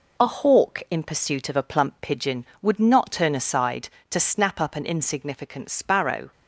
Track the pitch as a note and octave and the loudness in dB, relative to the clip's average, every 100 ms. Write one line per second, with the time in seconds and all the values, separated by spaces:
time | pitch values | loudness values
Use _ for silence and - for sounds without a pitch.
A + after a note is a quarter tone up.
0 | _ _ A#3+ - C#4+ B3+ - - - E3 | _ _ -2 2 6 6 6 -4 -6 -6
1 | - D#3+ - C#3 - C#3 - D#3 C#3 _ | -4 -6 -4 -4 0 -2 0 0 0 _
2 | - C#3 - B2+ - _ G3+ G#3 A3+ B3+ | -6 -4 -2 -4 -8 _ -2 2 4 4
3 | - - D#3+ C#3+ - C3+ B2 B2 - - | 2 0 0 0 -2 0 0 -2 -12 -18
4 | _ F3+ - - G3 - D#3 D3+ - E3 | _ -4 -2 0 -2 0 -4 -4 -4 -4
5 | - C#3+ C#3+ C3+ - C#3 - - - G3 | -4 -6 -8 -10 -12 -12 -10 -12 0 0
6 | D3 - - _ | 0 -4 -10 _